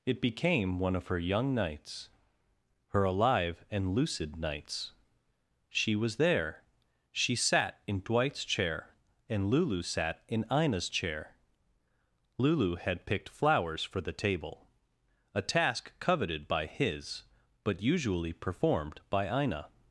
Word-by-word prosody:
It 130 -2 -1
became 115 - +2
one 95 0 +1
of 90 0 -4
her 90 - -1
young 100 +10 +1
nights, 85 -11 -4 0.8
her 100 - +3
alive 95 -2 +3
and 95 -3 -1
lucid 125 - 0
nights. 75 -3 -5 0.7
She 110 -1 +2
was 110 0 -1
there. 165 +6 +2 0.5
She 125 - +2
sat 110 - +3
in 100 -3 -2
Dwight's 120 +7 +1
chair - - -1 0.3
and 100 -2 0
Lulu 130 - +3
sat 80 -1 -2
in 110 -1 -1
Ina's 135 - +2
chair. - - -3 1.0
Lulu 125 - +3
had - - -3
picked - - -2
flowers - - +2
for - - -3
the - - -6
table 95 -5 -3 0.7
a - - 0
task - - +2
coveted 75 -3 0
by - - +1
his 75 -1 -3 0.4
but 100 -1 -2
usually 100 - +1
performed 95 - -1
by 100 +8 +1
Ina. 85 - -3
100 Hz, 130 wpm, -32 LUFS, 85-125 Hz, 1.0 s, her